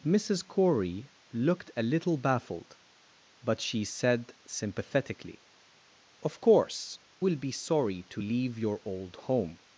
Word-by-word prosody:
Missus 205 +3 +3
Corey 140 - +1 0.2
looked 170 - +1
a 115 - +1
little 160 +7 +2
baffled, 125 - -1 0.7
but - - 0
she 110 - -1
said 120 +3 +1
sympathetically, - - -4 0.8
"Of - - -4
course, - - +5 0.2
will 185 -5 +3
be 135 -1 -5
sorry 105 - 0
to 105 - -7
leave 120 +3 -1
your 110 -2 -2
old 95 -1 -8
home." 115 -11 0
125 Hz, 125 wpm, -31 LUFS, 105-160 Hz, 0.8 s, course